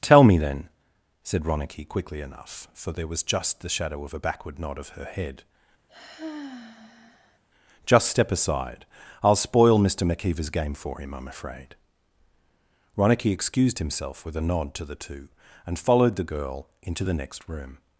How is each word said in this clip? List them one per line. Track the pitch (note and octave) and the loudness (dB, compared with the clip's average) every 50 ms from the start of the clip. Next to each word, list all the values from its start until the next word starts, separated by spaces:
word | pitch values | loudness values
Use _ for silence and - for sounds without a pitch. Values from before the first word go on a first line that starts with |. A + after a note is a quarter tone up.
"Tell | - - D3 C#3+ C#3 | 8 10 10 12 12
me, | A2 F#2 D#2+ | 10 8 6
then," | D2+ C#2+ C#2 C#2 D#2 - _ _ _ _ _ _ _ _ _ _ _ | 2 0 -4 -6 -10 -14 _ _ _ _ _ _ _ _ _ _ _
said | - - F2+ D2+ | -4 -4 -2 -2
Ronicky | D#2+ D#2 D2 D2 C#2 - - D2+ | -2 -2 -4 -4 -8 -10 -16 -16
quickly | _ - G2+ F2 - D#2+ D2+ | _ -8 -8 -8 -8 -12 -12
enough, | D2 C#2 B1+ - - - - - - _ _ | -12 -12 -14 -18 -18 -18 -18 -18 -20 _ _
for | - - F2 | -12 -10 -10
there | D#2+ F2 E2 | -8 -8 -8
was | D#2 E2+ - | -6 -6 -6
just | - - - F#2 - - - _ | -4 -2 -4 -2 -4 -6 -8 _
the | - E2+ | -8 -8
shadow | - - E2+ D#2 D2+ C#2+ D2 | -6 -4 -6 -6 -6 -8 -10
of | C#2+ - | -10 -12
a | D2+ | -6
backward | - E2 - - - E2 D2+ | -4 -6 -6 -6 -12 -16 -12
nod | D2+ E2 D2+ C#2+ C2+ | -10 -10 -8 -8 -10
of | C#2+ - - | -12 -14 -14
her | - - | -14 -14
head. | - - G2 F2 C#2+ C2+ - _ _ _ _ _ _ _ _ _ _ _ - - - - - D#4 D#4+ D4+ D4+ C#4+ C4+ C4 A#3+ A3+ A3+ A3 A3+ A3 A3 - - A#3 - _ _ _ _ _ _ _ _ _ _ _ _ _ _ _ | -12 -8 -8 -8 -8 -10 -14 _ _ _ _ _ _ _ _ _ _ _ -20 -20 -20 -18 -14 -14 -12 -12 -12 -14 -14 -16 -18 -20 -20 -20 -20 -20 -20 -20 -20 -20 -20 _ _ _ _ _ _ _ _ _ _ _ _ _ _ _
"Just | - B2+ A2+ - - | 4 4 4 4 2
step | - - A2+ - | 0 0 0 0
aside. | G2 - - - D2+ C2+ C2 B1+ A#1+ - - _ _ - - - - - | 0 -2 -2 -2 -2 -4 -4 -8 -12 -18 -20 _ _ -20 -20 -20 -12 2
I'll | - G2+ G#2 | 4 4 4
spoil | - - - - A#2+ A#2 A#2 A2+ | 4 0 2 6 6 8 8 8
Mister | G#2+ G2+ F#2+ - - | 6 4 2 2 0
McKeever's | F#2+ F2 E2+ - - F#2+ E2 E2 D#2 D2 | -2 -2 -2 -2 -2 -4 -4 -4 -6 -4
game | - E2+ D#2 D2 | -4 -4 -4 -4
for | D2 - - D2 C2 C#2 | -8 -8 -10 -10 -10 -10
him, | C#2+ C#2 | -10 -12
I'm | C#2+ C2 B1+ C2+ | -12 -12 -12 -14
afraid." | - - - C2 B1+ B1+ C2+ - - _ _ _ _ _ _ _ _ _ _ _ _ _ _ _ _ _ _ _ _ _ _ _ _ | -14 -12 -12 -12 -12 -14 -18 -20 -20 _ _ _ _ _ _ _ _ _ _ _ _ _ _ _ _ _ _ _ _ _ _ _ _
Ronicky | - G2 G#2+ A#2+ - - A2 | 2 4 4 4 4 2 -2
excused | F#2+ - - - - B2+ C3 B2 - | 0 0 -4 -2 2 2 2 2 2
himself | - F2 D2 - - D#2 C#2 C2+ - - | -2 -4 -6 -4 -6 -8 -10 -10 -10 -12
with | D#2+ D#2 | -8 -4
a | D#2+ D#2+ | -2 0
nod | E2 F2 E2 D2+ C#2+ | 0 0 0 -2 -6
to | - - E2+ | -8 -12 -10
the | C#2+ D2 | -10 -12
two | - - - D2 C#2 C#2 - _ _ _ - - - _ | -14 -12 -14 -14 -14 -14 -18 _ _ _ -20 -20 -18 _
and | F2+ F2 - | -8 -8 -4
followed | - - B2 B2 B2 A#2+ G2+ | 2 2 4 6 4 4 2
the | G2 | -2
girl | F2 D#2+ D#2+ D2 C#2+ C2+ C2 C#2 - _ _ _ | -6 -4 -4 -6 -6 -6 -8 -10 -14 _ _ _
into | _ F#2 E2 - G2 | _ -8 -6 -4 -2
the | F#2+ F2+ | -2 -2
next | D2+ C2+ - - - - - | -2 -4 -8 -14 -18 -14 -12
room. | D#2+ D2+ C2+ C2 C2 - _ _ _ | -12 -12 -12 -14 -18 -20 _ _ _